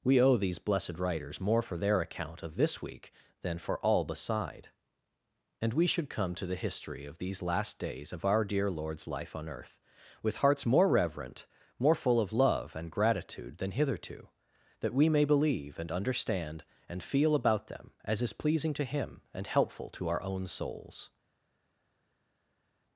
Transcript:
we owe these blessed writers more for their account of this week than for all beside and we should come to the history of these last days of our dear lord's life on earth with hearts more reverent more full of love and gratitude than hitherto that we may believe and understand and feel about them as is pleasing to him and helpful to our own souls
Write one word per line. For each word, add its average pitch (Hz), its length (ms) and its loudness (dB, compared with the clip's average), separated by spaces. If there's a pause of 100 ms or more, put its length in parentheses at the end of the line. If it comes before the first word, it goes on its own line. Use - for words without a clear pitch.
we 131 160 6
owe 131 160 8
these 95 220 0
blessed 98 400 0
writers 85 420 -2
more 107 220 2
for 92 160 -6
their 98 240 2
account 78 400 -6
of 80 140 -8
this 135 260 0
week - 300 -10 (300)
than 85 180 -4
for - 200 -2
all 98 240 2
beside 90 680 -4 (920)
and 113 140 0
we 165 100 4
should 170 240 0
come 92 260 0
to 95 120 -4
the 90 80 0
history 76 500 -6
of 73 140 -12
these 92 240 -4
last 90 340 -2
days 73 340 -6
of 87 140 -8
our 104 180 4
dear 101 280 0
lord's 78 340 -4
life 76 300 -6
on 78 120 -6
earth 62 320 -12 (440)
with 107 140 0
hearts 139 280 4
more 151 240 4
reverent 85 560 0 (320)
more 143 160 4
full 123 260 2
of 107 140 0
love 101 420 2
and 82 160 -6
gratitude 90 680 -2
than 95 120 -2
hitherto 127 580 -4 (500)
that 110 140 -2
we 139 140 6
may 151 180 4
believe 139 520 2
and 82 140 -4
understand 90 720 -2 (260)
and 92 140 -4
feel 151 320 2
about 117 320 2
them - 240 -12 (120)
as 110 200 0
is 117 100 0
pleasing 156 400 0
to 139 120 -2
him 127 360 -4 (140)
and 98 100 -4
helpful - 460 0
to - 160 -4
our 85 160 0
own 95 240 -2
souls - 640 -8 (1800)